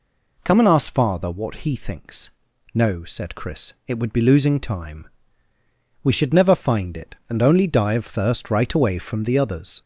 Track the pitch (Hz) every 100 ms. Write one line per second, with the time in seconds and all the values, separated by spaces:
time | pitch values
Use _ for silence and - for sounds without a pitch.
0 | _ _ _ _ - 202 220 156 - -
1 | 113 90 90 87 107 - 151 131 - 78
2 | - - - _ _ _ _ 113 113 87
3 | 82 - 90 - 92 82 - - - 117
4 | 113 120 117 143 143 143 - 95 80 78
5 | 78 _ _ _ _ _ _ _ _ _
6 | 139 - 135 165 185 180 - 113 90 82
7 | - - _ 113 123 180 190 127 104 113
8 | - - 101 120 - 107 127 160 117 90
9 | - 110 110 131 127 85 - -